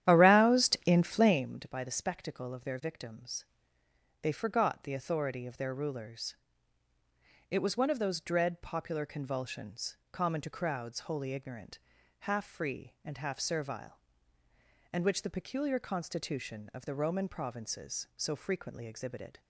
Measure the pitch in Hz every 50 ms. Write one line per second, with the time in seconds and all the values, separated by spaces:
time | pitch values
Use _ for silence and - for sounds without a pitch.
0 | _ - 175 165 180 190 202 214 220 233 247 254 254 - - - - - 175 175
1 | 170 - - - 226 220 180 139 123 117 120 120 - - - 131 127 127 - -
2 | - 190 175 - - 160 - - 127 123 127 123 - 143 131 127 135 160 156 -
3 | - 117 110 113 123 - - - - _ _ _ _ _ _ _ _ _ _ _
4 | _ _ _ _ - 156 147 - - 214 - 240 214 - - - - 143 139 131
5 | - - 170 156 147 135 127 127 123 123 120 - 139 131 131 135 147 147 131 120
6 | 110 113 113 110 - - - _ _ _ _ _ _ _ _ _ _ _ _ _
7 | _ _ _ _ _ _ - - _ _ 185 196 - 202 - 226 254 285 302 240
8 | 214 196 180 160 _ - 175 170 170 175 175 - - - - 165 - - 165 151
9 | 151 - - 156 139 127 135 131 131 - - - 110 104 95 - - - - _
10 | _ _ - - 180 170 165 156 - 151 - - 180 165 143 127 117 120 123 -
11 | - - 160 147 139 131 135 139 131 135 123 113 95 - - - _ _ _ _
12 | _ _ _ _ - - 202 208 202 - - - 165 143 127 - - - _ _
13 | _ 156 143 123 151 143 131 - - - 170 160 143 139 120 107 113 - - _
14 | _ _ _ _ _ _ _ _ _ _ _ _ _ _ _ _ _ _ - 175
15 | 170 196 190 - - - - 180 - - - 262 294 285 262 247 - - 202 175
16 | 165 - - 165 - - 156 127 - - 113 107 107 - - 127 - - 139 139
17 | 147 160 175 190 196 180 - - 147 123 120 120 110 - - - 76 69 - -
18 | - _ _ - - - 147 - - - 190 - - 123 110 113 117 113 110 -
19 | - 123 127 - 95 87 - - _